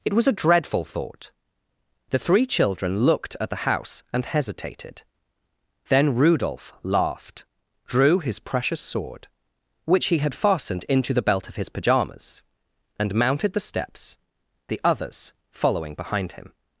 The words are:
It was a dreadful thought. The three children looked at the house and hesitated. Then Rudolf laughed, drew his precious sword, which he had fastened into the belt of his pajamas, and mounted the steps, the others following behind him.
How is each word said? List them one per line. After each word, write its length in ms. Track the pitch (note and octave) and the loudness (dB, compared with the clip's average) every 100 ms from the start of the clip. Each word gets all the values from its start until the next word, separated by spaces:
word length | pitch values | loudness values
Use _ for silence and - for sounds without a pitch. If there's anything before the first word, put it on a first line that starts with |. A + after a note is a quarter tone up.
It 100 | - | 2
was 140 | G3+ B3+ | 4 4
a 160 | G#3 | 4
dreadful 400 | D#3 F3 - F#2+ | 4 4 4 -4
thought. 480 | E2 E2 B1+ - - _ _ _ _ _ _ _ _ | -2 -6 -6 -10 -20 _ _ _ _ _ _ _ _
The 80 | C3 | -2
three 300 | - G3 B3+ | 2 2 2
children 540 | - A#2+ F#2+ F#2 G2 | 2 0 0 -2 2
looked 340 | C3 D#3 - - | 2 2 -2 -8
at 120 | G#2+ | -6
the 160 | G2 C#3 | -2 -2
house 340 | G#2 - - _ | -2 -4 -8 _
and 140 | B2+ | -4
hesitated. 800 | - D#3 C3 - C#2+ - - - _ _ _ _ _ _ _ _ _ | -2 -2 -2 -4 -10 -10 -16 -16 _ _ _ _ _ _ _ _ _
Then 260 | C3+ D3 | 2 4
Rudolf 580 | A#2+ D#3 E3 F2+ B1+ - - | 4 4 4 0 -6 -14 -10
laughed, 640 | F#2+ F#2+ E2 - - - - _ _ _ - | 0 2 0 -4 -14 -20 -20 _ _ _ -2
drew 320 | B2 C#3 F3+ | 2 4 4
his 200 | C#3+ - | 0 -6
precious 420 | - B2+ - D#3+ | -4 -4 -2 -4
sword, 460 | - A2 C#2+ A#1+ - _ _ _ _ _ | -2 -4 -6 -14 -18 _ _ _ _ _
which 220 | - F3+ - | 0 2 2
he 100 | D#3+ | 0
had 160 | D3 | 0
fastened 520 | - G#3 F3 - F2+ - | 0 2 2 0 -4 0
into 240 | C3+ - | 0 2
the 80 | A#2+ | 0
belt 260 | G#2+ G2 - | 2 0 -2
of 80 | |
his 140 | - G2 | -6 -6
pajamas, 720 | - A#2 B2+ F#2+ - - - _ _ _ _ _ - | -2 2 2 0 -6 -8 -8 _ _ _ _ _ -6
and 160 | G#2 | -2
mounted 380 | G#2 A#2+ D3 G3+ | 0 0 0 -2
the 140 | G3+ - | 0 -2
steps, 500 | F#2 - - - - _ _ _ _ - | -2 -6 -6 -6 -8 _ _ _ _ -8
the 120 | A2+ | 0
others 500 | E3+ B2 D2 - - _ _ | 0 0 -4 -6 -6 _ _
following 440 | - C#3+ F#2 D#2 | 0 0 0 -4
behind 400 | D2 - G2+ F#2 | -8 -4 -4 -4
him. 200 | - - _ _ _ | -8 -18 _ _ _